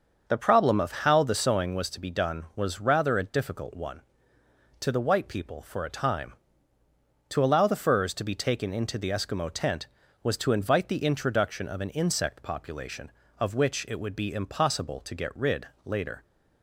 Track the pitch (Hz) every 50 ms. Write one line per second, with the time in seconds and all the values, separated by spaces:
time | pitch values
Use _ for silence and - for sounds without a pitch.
0 | _ _ _ _ _ _ 120 - - - 220 233 202 127 107 104 85 - - -
1 | - 151 151 156 156 127 104 - - 131 113 98 90 90 92 92 90 - - 87
2 | 90 92 85 - 90 85 82 80 80 - _ 104 101 95 87 - 101 123 143 160
3 | 156 143 120 98 92 - - 143 - - 98 - 78 58 - 87 85 67 65 82
4 | _ _ _ _ _ _ _ _ _ _ _ _ _ _ _ _ - 139 123 127
5 | 120 - - 196 - - - 98 82 - 85 73 - - - 101 82 78 - -
6 | - 135 104 78 67 57 - _ _ _ _ _ _ _ _ _ _ _ _ _
7 | _ _ _ _ _ _ - 147 131 131 143 160 196 208 208 - - 165 131 101
8 | 92 92 - - 104 107 98 - - 131 123 - 110 95 92 113 113 - - 110
9 | 98 92 95 101 - - - 90 85 80 - - - 139 90 85 - _ _ _
10 | _ _ _ _ _ 120 110 - - 131 117 104 98 - 135 175 - - 190 151
11 | - 151 147 139 - 131 113 113 104 - - - 98 71 - 95 98 95 - 147
12 | 165 180 - - - 73 - - - - 82 73 - - 78 73 65 64 - -
13 | 71 - _ _ _ _ _ _ 110 101 104 123 143 135 - - - - 117 80
14 | 104 107 101 110 107 101 - 107 98 - - - 160 151 - - 87 73 73 69
15 | - - 90 82 85 - - - 123 143 95 67 64 - _ _ _ 98 107 104
16 | 87 71 57 - _ _ _ _ _ _ _ _